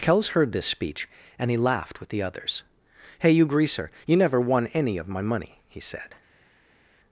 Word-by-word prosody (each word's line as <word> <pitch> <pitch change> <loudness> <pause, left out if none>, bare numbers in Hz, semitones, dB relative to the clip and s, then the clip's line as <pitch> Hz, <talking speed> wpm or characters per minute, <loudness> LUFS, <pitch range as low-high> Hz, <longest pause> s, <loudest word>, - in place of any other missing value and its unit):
Kells 190 +6 +4
heard 160 -5 +2
this - - -1
speech, 75 - -1 0.3
and 125 - -1
he 120 - +1
laughed 125 +2 -1
with - - -16
the 105 - -3
others. 95 -2 -4 0.6
"Hey, 165 - +6
you 165 +1 +7
greaser, 150 0 +1
you 165 +3 +4
never 170 -10 +4
won 125 -1 +2
any 125 - -1
of 85 +1 -9
my 95 -1 -6
money," 110 +2 -4
he - - -16
said. - - -4
130 Hz, 185 wpm, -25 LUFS, 110-160 Hz, 0.6 s, you